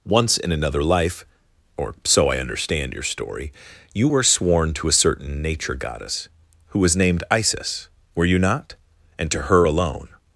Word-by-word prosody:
Once 115 +1 +4
in 85 - -5
another 75 -3 -1
life, 85 +1 0 0.5
or - - -7
so - - +5
I 65 - -1
understand 65 +1 -4
your - - -11
story, - - -6 0.4
you 115 +7 +2
were 140 -3 +2
sworn 85 -7 +4
to - - -4
a - - +1
certain 70 +2 +3
nature 80 -4 -4
goddess, 65 - -7 0.4
who 100 - -3
was 90 -2 +4
named 90 -3 +1
Isis, 110 -3 0 0.3
were 85 0 +1
you 90 +1 +3
not, 95 +1 -1 0.4
and 80 -3 -4
to - - -1
her 90 -2 +4
alone? 80 -3 -2
85 Hz, 170 wpm, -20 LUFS, 75-95 Hz, 0.5 s, so